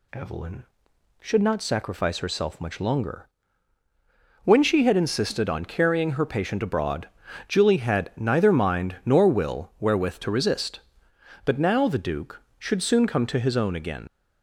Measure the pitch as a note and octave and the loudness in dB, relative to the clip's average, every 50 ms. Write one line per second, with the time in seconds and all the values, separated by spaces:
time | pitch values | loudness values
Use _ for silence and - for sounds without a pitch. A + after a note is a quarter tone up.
0 | _ _ - B2+ - F2 D#2+ D#2+ E2 E2 F#2+ C3 - _ _ _ _ _ _ _ | _ _ -12 -12 -10 -10 -10 -10 -10 -10 -12 -12 -16 _ _ _ _ _ _ _
1 | _ _ _ _ - - - G#3+ G3+ G#3+ A3 G#3 - - A#2 A2 - - F#2 - | _ _ _ _ -4 0 2 2 4 2 0 -2 -2 -2 -2 -2 -2 -6 -4 -2
2 | - E2+ F2 - - F2 - - E2 D#2+ - - E2 E2 - - F#2 G#2+ C3+ D3 | -2 -2 0 -2 -6 -6 -4 -4 -6 -6 -6 -8 -10 -10 -8 -4 -2 -2 0 0
3 | G#2+ D#2 - - - _ _ _ _ _ _ _ _ _ _ _ _ _ _ _ | -2 -4 -8 -12 -16 _ _ _ _ _ _ _ _ _ _ _ _ _ _ _
4 | _ _ _ _ _ _ _ _ _ - G3+ C4+ D4 - - D#4 B3 B3 G#3+ F#3 | _ _ _ _ _ _ _ _ _ 6 6 6 6 4 2 4 4 4 4 2
5 | E3+ C#3+ - - G#2+ - - - A2 F#2+ E2 D#2 E2+ - - - E3+ E3 E3 E3 | 2 0 0 -2 -4 -2 -2 -4 -2 -2 -2 -4 -6 -6 -2 0 2 2 2 0
6 | D#3+ D#3+ C#3 C#3+ D#3 - - A2 F2+ - - G2 - F2 - E2 D2+ C#2+ C#2 D#2+ | -2 -2 -2 -2 -4 -2 -2 -4 -4 -2 -4 -6 -4 -2 -2 -2 -2 -2 -4 -6
7 | F2+ - _ _ _ - - - - - - G3+ G3+ G#3+ G3 D3+ A#2 A#2 G#2 G2 | -8 -16 _ _ _ -18 -18 -18 -12 -2 2 4 4 4 4 2 0 0 0 0
8 | F2 - _ - A2+ A2+ A#2+ E3 G3 G#3+ F#3 C3 G#2 F#2 F2+ F2 F2+ F#2 F2 - | 0 -4 _ -4 -2 0 2 4 4 4 4 4 4 2 0 0 -2 -4 -6 -6
9 | - A#2+ C3 E3 G#3 F#3+ C3+ G2+ D#2+ C#2+ B1 C2+ E2 - _ _ G#2+ G#2+ G#2+ G2 | 0 2 4 6 6 4 4 2 0 -2 -4 -8 -10 -14 _ _ 0 0 2 2
10 | F2+ F2+ - - - G2+ G2+ A#2 - G#2 D2 - - - - - _ _ _ _ | 0 -2 -4 -6 -6 -4 -2 -2 0 -2 -2 -2 -6 -10 -12 -16 _ _ _ _
11 | _ _ _ _ _ - - - - - C3 C#3 D#3 F3+ A3 B3+ C#4 A#3+ D#3 G#2+ | _ _ _ _ _ -20 -20 -6 -4 -2 0 0 0 2 2 2 2 0 0 -2
12 | F2 F#2 D#2 C#2+ - _ - - _ _ _ _ - - A3 F#3+ - - A#3 A#3 | -4 -4 -6 -6 -8 _ -16 -20 _ _ _ _ -4 -4 -2 -2 0 2 4 4
13 | A#3 - - C#3 A#2+ A#2 - B2+ A#2 C3+ A#2+ B2 A2 G2 F2 E2 D#2+ E2+ D2 B1 | 4 2 2 -2 -2 0 -2 -2 -2 0 0 0 0 0 -2 -4 -6 -8 -8 -8
14 | G#1+ - _ _ _ _ _ _ | -12 -16 _ _ _ _ _ _